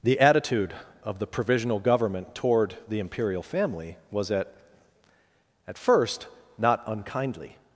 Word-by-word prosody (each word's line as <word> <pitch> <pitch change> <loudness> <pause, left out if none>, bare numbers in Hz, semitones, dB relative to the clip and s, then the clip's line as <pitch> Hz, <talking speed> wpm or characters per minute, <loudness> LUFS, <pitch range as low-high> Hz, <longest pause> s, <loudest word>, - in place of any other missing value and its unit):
The 125 +3 +3
attitude 135 - +5 0.3
of - - -7
the - - -4
provisional 120 -2 0
government 105 -4 +1
toward 115 -6 +2
the 110 - -3
Imperial 95 -2 -3
family 80 0 -3
was 105 0 -3
at 95 -2 -1 1.2
at - - -12
first - - +3 0.3
not 120 +2 +3
unkindly. 110 +4 -6
110 Hz, 125 wpm, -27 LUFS, 100-120 Hz, 1.2 s, attitude